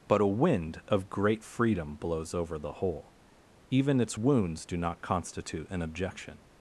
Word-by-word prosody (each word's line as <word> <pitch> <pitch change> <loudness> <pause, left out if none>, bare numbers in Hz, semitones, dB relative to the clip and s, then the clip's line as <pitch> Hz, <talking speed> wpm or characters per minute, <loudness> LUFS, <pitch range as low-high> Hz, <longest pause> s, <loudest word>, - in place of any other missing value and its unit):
But 105 - +6
a 100 - +6
wind 100 - +2
of 100 -2 +1
great 105 +2 +2
freedom 90 -14 0
blows 80 0 -4
over 85 -2 -3
the - - -7
whole; - - -4 0.5
even 135 0 +4
its 110 -1 -1
wounds 105 - +3
do 90 - -5
not 85 -1 -3
constitute - - -4
an 90 -3 -4
objection. 85 +4 -6
95 Hz, 165 wpm, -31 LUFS, 85-110 Hz, 0.5 s, But